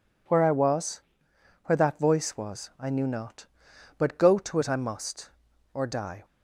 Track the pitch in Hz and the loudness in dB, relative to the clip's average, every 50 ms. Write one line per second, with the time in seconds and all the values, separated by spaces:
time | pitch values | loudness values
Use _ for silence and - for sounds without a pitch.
0 | _ _ _ _ _ _ 175 165 165 160 151 135 139 139 143 160 165 - - - | _ _ _ _ _ _ 2 4 4 4 4 4 2 2 2 0 -4 -8 -12 -12
1 | _ _ _ _ _ _ _ _ _ _ _ _ _ - 165 151 160 147 - _ | _ _ _ _ _ _ _ _ _ _ _ _ _ -2 2 2 2 0 2 _
2 | 147 151 160 160 151 - - - 107 104 98 - - - _ - 127 135 135 135 | 2 2 2 2 0 -6 -8 -8 -10 -10 -10 -14 -16 -18 _ -10 -6 -4 -2 -2
3 | 135 135 123 113 110 113 _ - - _ _ _ _ _ - - - - _ _ | -2 -2 -4 -6 -8 -12 _ -20 -20 _ _ _ _ _ -20 -20 -20 -20 _ _
4 | 156 143 - - 170 180 196 202 - - - 165 143 135 135 131 127 120 107 - | -2 -2 0 4 4 6 6 4 -2 -4 -4 -4 -2 -2 -4 -4 -4 -6 -8 -8
5 | - - - - - - _ _ _ _ _ _ _ _ _ 139 131 120 123 120 | -12 -12 -12 -14 -18 -20 _ _ _ _ _ _ _ _ _ -8 -6 -6 -6 -8
6 | 104 95 87 101 - _ _ _ | -8 -8 -12 -14 -18 _ _ _